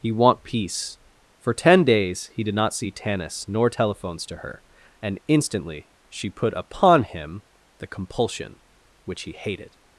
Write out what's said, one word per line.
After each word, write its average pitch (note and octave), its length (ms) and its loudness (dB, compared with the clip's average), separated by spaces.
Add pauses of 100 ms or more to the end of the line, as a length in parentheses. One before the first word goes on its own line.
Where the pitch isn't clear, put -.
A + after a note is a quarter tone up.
He A#2 100 -2
want A#2 300 4
peace. - 560 -6 (420)
For A#2+ 140 -2
ten F3+ 300 6
days G#2 500 2
he A#2 100 -4
did G#2 120 -2
not G#2+ 180 2
see - 180 -6
Tanis - 560 -6
nor A2 220 2
telephones G2+ 600 -2
to E2+ 100 -12
her, - 260 -14 (380)
and G2+ 260 -6
instantly E2 640 0 (180)
she - 220 -8
put - 240 -2
upon D#3+ 500 4
him E2 380 -12 (380)
the - 80 -14
compulsion - 680 -6 (480)
which - 200 -10
he - 100 -12
hated. - 420 -10 (220)